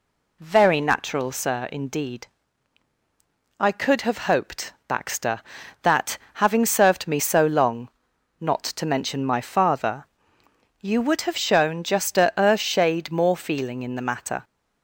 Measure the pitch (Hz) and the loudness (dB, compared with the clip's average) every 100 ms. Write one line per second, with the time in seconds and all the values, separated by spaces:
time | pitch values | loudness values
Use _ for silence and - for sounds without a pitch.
0 | _ _ _ _ 160 208 202 151 147 - | _ _ _ _ 0 4 6 4 2 0
1 | - 147 127 127 139 123 123 143 139 156 | -2 -4 -4 -4 -4 -4 -6 -8 -6 -6
2 | 135 123 - _ _ _ _ _ _ _ | -6 -10 -16 _ _ _ _ _ _ _
3 | _ _ _ _ _ _ 202 202 - 269 | _ _ _ _ _ _ -2 0 0 0
4 | - 220 - 151 - - - _ _ - | 0 -4 0 0 0 -12 -14 _ _ -6
5 | - - 120 113 - - - _ - 143 | -6 -6 -4 -6 -10 -20 -20 _ 2 2
6 | - - _ - 208 226 226 - 190 185 | 0 -12 _ 0 2 2 0 4 4 4
7 | - 147 - 165 156 151 127 117 123 _ | -2 -2 2 2 4 4 2 0 -14 _
8 | _ _ _ _ 165 - - - 160 135 | _ _ _ _ -4 -4 -4 -6 -2 -2
9 | 131 139 135 123 - 190 185 139 113 123 | -2 -4 -2 -2 -2 0 2 2 -2 -6
10 | - _ _ _ _ _ _ _ 196 226 | -14 _ _ _ _ _ _ _ -2 0
11 | 240 320 - 339 - 180 156 165 170 196 | 0 -2 -2 -4 2 4 4 -2 -2 -2
12 | - - 175 - 202 214 - - 170 165 | 0 2 2 4 2 2 0 2 2 0
13 | 165 165 175 180 - 143 127 123 123 127 | -4 0 2 0 -4 -4 -4 -6 -8 -6
14 | 123 123 - 127 _ _ _ _ | -4 -6 -6 -8 _ _ _ _